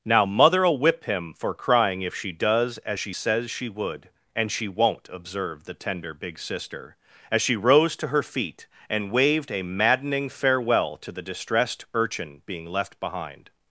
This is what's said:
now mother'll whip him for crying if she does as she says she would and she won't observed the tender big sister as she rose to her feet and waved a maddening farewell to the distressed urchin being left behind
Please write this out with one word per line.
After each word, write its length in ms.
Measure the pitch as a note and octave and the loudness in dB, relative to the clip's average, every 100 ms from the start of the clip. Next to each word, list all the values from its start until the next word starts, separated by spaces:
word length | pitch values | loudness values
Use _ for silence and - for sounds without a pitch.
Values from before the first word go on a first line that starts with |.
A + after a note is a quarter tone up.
now 220 | A2+ A2+ | 6 4
mother'll 540 | G2 G#2 D3+ F#3 F#3 C3+ | 6 6 6 6 2 4
whip 240 | D3+ E3 | 2 2
him 320 | - G2 E2 | -4 -4 -4
for 180 | - G#2+ | -6 -6
crying 480 | F2+ - A#2+ G#2 F#2+ | -4 2 4 4 0
if 140 | F#2 | -6
she 160 | - G2 | -6 -10
does 480 | E2 G#2+ A2+ B2 - | -4 0 0 0 -6
as 200 | - G2+ | -8 -6
she 160 | G#2 | -6
says 400 | F#2 A#2 A2+ A#2+ | -4 -2 -2 -2
she 200 | - B2 | -8 -8
would 400 | G#2 G2 D2+ - _ _ | -4 -6 -6 -14 _ _
and 180 | - A2 | -4 -4
she 160 | - G#2 | -4 -6
won't 400 | F#2 A2+ E2+ - | 2 2 2 -10
observed 540 | F2+ F2 G2 F2+ D#2 | -12 -8 -6 -4 -6
the 80 | D#2 | -12
tender 400 | F2 - F2+ E2 | -8 -6 -6 -8
big 260 | D#2 F2+ D#2 | -10 -12 -10
sister 580 | - F#2 - C#2 C2+ _ _ - - | -8 -8 -8 -12 -14 _ _ -20 -2
as 100 | A2 | 0
she 160 | - A2+ | 2 2
rose 400 | A2 D3 D#3+ - | 8 8 6 -2
to 120 | C3+ | -2
her 140 | D3 | -2
feet 440 | - C#3 F2+ - - _ - | -2 -6 -8 -10 -20 _ -6
and 220 | G#2+ G2 | -4 0
waved 400 | A#2 C#3+ D#3 C#3+ | 2 4 2 -2
a 120 | G2+ | -6
maddening 680 | F2+ F#2+ A2 C3 C#3+ C#3 C#3 | -4 0 2 2 0 -4 -4
farewell 680 | - C3+ C3 A#2 A2+ D#2 D2+ | -2 0 2 2 2 2 -6
to 120 | - | -12
the 120 | F2+ | -10
distressed 640 | E2+ F2+ - A2+ B2 - - | -10 -10 -2 0 0 -6 -6
urchin 480 | A#2 A2+ - D#2+ C#2+ | -2 -2 -4 -10 -12
being 220 | - F2 E2 | -10 -10 -4
left 340 | F#2+ F#2+ - | -4 -6 -8
behind 480 | F2+ F2+ D#2 C#2+ - _ _ | -6 -6 -8 -12 -20 _ _